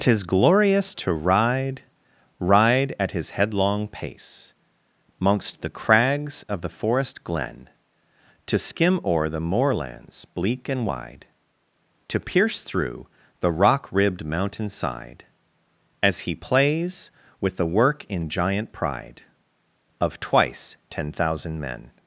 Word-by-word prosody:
'Tis 115 -5 +5
glorious 195 - +4
to 90 - -1
ride 115 +11 +1 0.6
ride 115 +8 +4
at 100 -2 -1
his 85 - -3
headlong 100 0 +1
pace 105 - -7 0.7
'Mongst 100 +2 +1
the - - -5
crags 140 +6 +3
of 100 -4 -4
the 85 -2 -7
forest 125 +7 -1
glen, 85 -3 -6 0.8
To - - +2
skim 180 +2 +4
o'er 80 -4 +1
the 80 +1 -5
moorlands 85 - -2
bleak 120 +9 -4
and 130 -4 -2
wide, 60 - -7 0.8
To - - -1
pierce - - +2
through - - -5 0.3
the 90 - +2
rock 105 +11 +3
ribbed 100 -2 +1
mountain 100 +7 -3
side, - - -5 0.8
As - - +4
he - - -3
plays 155 +7 +1 0.3
with 95 -1 -2
the 85 - 0
work 120 - +2
in 85 -6 -5
giant 95 +6 -1
pride - - -6 0.8
Of - - -2
twice - - +2
ten 75 - -5
thousand 80 0 -3
men. 65 -4 -9
100 Hz, 125 wpm, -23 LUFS, 85-130 Hz, 0.8 s, Tis